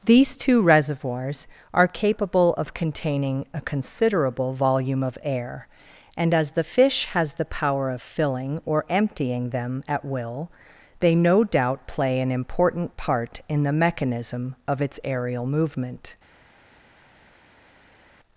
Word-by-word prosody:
These 250 +4 +7
two 245 -4 +4
reservoirs 140 -4 +2 0.3
are 180 0 +7
capable 185 -3 +2
of - - -5
containing 140 -4 -2
a 155 - -6
considerable 135 - 0
volume 130 0 +1
of 130 -2 -4
air; 125 -4 -5 0.5
and 170 0 +1
as 160 -3 +2
the 165 0 0
fish 260 - +4
has 165 -6 0
the 165 -1 -3
power 135 -3 -1
of 125 -1 -6
filling 140 +2 -3
or 155 -1 0
emptying 140 - -1
them 130 +2 -5
at 145 -1 -2
will, 135 +3 -6 0.5
they 170 -2 +5
no 175 +5 +6
doubt 135 - 0
play 130 -3 -1
an 130 0 -1
important 170 +7 -1
part 120 -1 -3
in 145 -1 0
the 140 - 0
mechanism 130 -6 -1
of 140 0 -1
its 140 -1 -2
aerial 125 -2 -3
movement. 140 -4 -3
140 Hz, 130 wpm, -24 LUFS, 130-170 Hz, 0.5 s, These